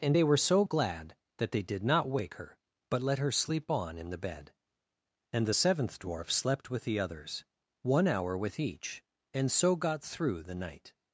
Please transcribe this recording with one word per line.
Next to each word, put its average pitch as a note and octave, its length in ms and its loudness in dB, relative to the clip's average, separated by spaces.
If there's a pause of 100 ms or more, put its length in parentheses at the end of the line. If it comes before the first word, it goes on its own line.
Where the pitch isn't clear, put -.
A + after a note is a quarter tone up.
and D3 140 4
they E3 100 6
were D3 140 6
so G3 260 4
glad F#2 540 -2 (220)
that A2+ 160 -2
they G#2 100 0
did F#2+ 200 -4
not C3 260 2
wake C3 260 -2
her, - 240 -14 (300)
but B2 140 0
let C3+ 160 0
her C#3 120 0
sleep D#3 400 -2
on F2 260 -2
in E2 140 -8
the F2+ 60 -4
bed. E2 360 -8 (800)
And A2+ 140 2
the G#2+ 80 2
seventh D#3 460 0
dwarf E2+ 320 -6
slept - 400 -2
with B2+ 140 -4
the A2 140 0
others, E2+ 460 -6 (380)
one C#3+ 240 4
hour F#2 300 0
with G2+ 220 -2
each, G#2 440 -6 (300)
and C3+ 180 0
so F3+ 240 4
got D#3 280 -2
through G2 400 -2
the F2+ 120 -6
night. F2+ 400 -8 (180)